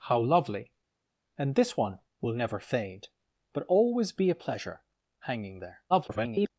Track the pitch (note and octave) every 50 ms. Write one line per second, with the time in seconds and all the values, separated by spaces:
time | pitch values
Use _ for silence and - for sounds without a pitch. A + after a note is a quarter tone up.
0 | - - B2+ A#2+ A#2 B2+ D#3+ F3 - - G2+ G2 - _ _ _ _ _ _ _
1 | _ _ _ _ _ _ _ - C#3+ C#3 C3+ A#3+ B3 - - - A2+ G2 F#2+ -
2 | _ _ _ _ - A#2+ A2+ A#2+ A#2+ A2 G#2+ G2 - - - A#2+ G#2 F#2+ F#2 G#2
3 | - - _ _ _ _ _ _ _ _ _ C#3+ - - F3+ G3 A#3 A#3+ A#3 B3
4 | A3 F#3 - - F#3+ F3+ E3 - - - A#2+ G#2 - F#2+ E2+ - _ _ _ _
5 | _ _ _ _ - - B2+ A2+ G#2 G2 F#2+ F#2 F2 F2+ F#2 - _ _ F3+ F#3
6 | - - - - - A#2+ - G3 G#3 - _